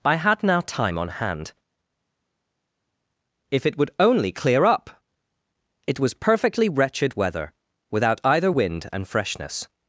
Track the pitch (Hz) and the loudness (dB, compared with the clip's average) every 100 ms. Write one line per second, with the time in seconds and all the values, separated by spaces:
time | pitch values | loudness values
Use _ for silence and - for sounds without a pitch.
0 | 143 160 185 214 202 175 - - 107 85 | 0 0 0 0 2 0 -2 -4 -2 -2
1 | 85 - 107 80 78 _ _ _ _ _ | -6 -4 -6 -6 -10 _ _ _ _ _
2 | _ _ _ _ _ _ _ _ _ _ | _ _ _ _ _ _ _ _ _ _
3 | _ _ _ _ _ 135 156 - 143 - | _ _ _ _ _ -2 -2 0 -2 2
4 | 208 247 98 - 135 127 196 220 - - | 4 4 0 -2 2 4 4 2 -4 -20
5 | _ _ _ _ _ _ _ _ - 131 | _ _ _ _ _ _ _ _ -6 -2
6 | 131 - - 220 226 220 220 139 135 - | -2 0 0 2 2 2 0 2 0 0
7 | 139 104 95 82 73 _ _ _ _ 107 | -2 0 -2 -2 -10 _ _ _ _ 0
8 | 117 113 135 156 190 147 95 82 - 98 | 2 2 2 2 2 0 0 -2 -8 -10
9 | 92 110 98 - 71 - - _ | -4 -4 -4 -8 -10 -10 -12 _